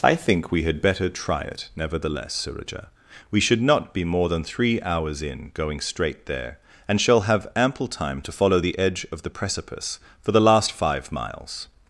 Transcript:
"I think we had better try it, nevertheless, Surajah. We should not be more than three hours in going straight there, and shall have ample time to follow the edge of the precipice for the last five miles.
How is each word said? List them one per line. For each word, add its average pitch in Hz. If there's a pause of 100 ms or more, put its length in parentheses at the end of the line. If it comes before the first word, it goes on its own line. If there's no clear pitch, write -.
"I 135
think 90
we 82
had 78
better 92
try 78
it, -
nevertheless, 78
Surajah. - (420)
We 104
should 113
not 139
be 92
more 85
than 82
three 117
hours 78
in 67
going 76
straight -
there, 64 (300)
and 101
shall 120
have 104
ample 127
time 69
to -
follow 95
the 87
edge 92
of 78
the 87
precipice - (220)
for 107
the 107
last 110
five 71
miles. - (220)